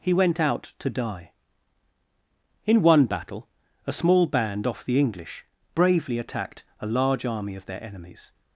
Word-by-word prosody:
he 180 Hz, -, +1 dB
went 180 Hz, -2 st, +2 dB
out 155 Hz, -3 st, -1 dB
to 135 Hz, -, -3 dB
die. 110 Hz, -9 st, -6 dB, 1.3 s
In 220 Hz, +1 st, +5 dB
one 160 Hz, -4 st, +7 dB
battle, -, -, -7 dB, 0.4 s
a -, -, -2 dB
small 180 Hz, +1 st, +4 dB
band 110 Hz, -8 st, -1 dB
off 120 Hz, -, -4 dB
the 125 Hz, +2 st, +1 dB
English 100 Hz, -12 st, -3 dB, 0.3 s
bravely 170 Hz, -7 st, +2 dB
attacked 120 Hz, -, -7 dB, 0.2 s
a 105 Hz, -, -5 dB
large 130 Hz, +4 st, 0 dB
army 105 Hz, -5 st, -4 dB
of 95 Hz, 0 st, -14 dB
their 95 Hz, -, -8 dB
enemies. 95 Hz, -6 st, -14 dB
125 Hz, 155 wpm, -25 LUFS, 105-165 Hz, 1.3 s, one